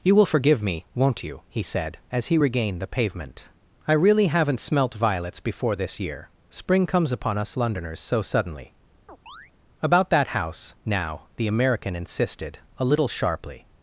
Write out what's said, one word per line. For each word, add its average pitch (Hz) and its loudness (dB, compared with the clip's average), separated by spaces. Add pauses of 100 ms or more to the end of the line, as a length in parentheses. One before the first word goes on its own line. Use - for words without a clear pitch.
"You 196 6
will 208 8
forgive 135 2
me, 87 -2
won't 131 2
you?" 73 -10
he - -6
said, 80 -4 (120)
as 123 -2
he 165 2
regained 113 0
the 95 -4
pavement. 92 -6 (380)
"I 151 2
really 202 4
haven't 143 2
smelt 139 0
violets 95 -2
before 110 -2
this 92 -4
year. 73 -6 (200)
Spring 185 0
comes 170 2
upon 110 -2
us 104 -4
Londoners 90 -2
so 113 0
suddenly." 87 -4 (1080)
"About 175 2
that 147 4
house, - -6 (100)
now," 85 -4 (120)
the 113 0
American 110 0
insisted, - -4 (180)
a 131 -2
little 139 2
sharply. 80 -4 (160)